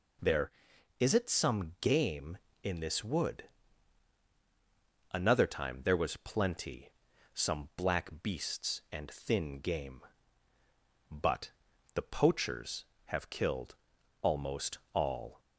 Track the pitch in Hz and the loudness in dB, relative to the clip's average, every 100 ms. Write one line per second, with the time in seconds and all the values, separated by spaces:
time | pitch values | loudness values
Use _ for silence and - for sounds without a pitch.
0 | _ _ 87 78 71 _ _ - _ _ | _ _ 2 2 0 _ _ -20 _ _
1 | 127 226 - - 151 107 82 - - 143 | 4 4 2 0 2 0 -2 -2 2 4
2 | 117 73 71 90 _ _ 104 85 80 - | 2 -2 -8 -12 _ _ -6 -4 -2 -4
3 | 104 156 110 - - _ _ _ _ _ | -2 0 0 -4 -18 _ _ _ _ _
4 | _ _ _ _ _ _ _ _ _ _ | _ _ _ _ _ _ _ _ _ _
5 | _ 90 95 123 95 - 65 65 92 90 | _ 0 4 6 4 2 -6 -2 2 2
6 | 80 - - 110 95 87 - 62 - _ | 2 -2 -4 0 0 0 -8 -10 -16 _
7 | _ _ - - - 76 73 - 92 87 | _ _ -16 -4 -2 -2 -4 0 2 2
8 | - 80 110 85 - - - - _ 78 | -2 -6 -4 -4 -6 -6 -6 -8 _ -10
9 | 73 - - 107 78 69 67 80 69 65 | -8 -12 0 0 0 -4 -4 -4 -6 -14
10 | - _ _ _ _ _ _ _ _ _ | -20 _ _ _ _ _ _ _ _ _
11 | _ 76 80 64 - _ _ _ _ - | _ 0 2 2 -6 _ _ _ _ -4
12 | - - 156 - - 58 57 - - _ | -4 4 4 6 -4 -4 -8 -10 -12 _
13 | - 76 - - 92 65 64 - _ _ | -6 -6 -6 -2 0 0 -6 -16 _ _
14 | _ _ 92 73 69 69 - - _ - | _ _ 0 2 -2 -4 -6 -10 _ 0
15 | 71 64 57 - _ | 0 -2 -8 -16 _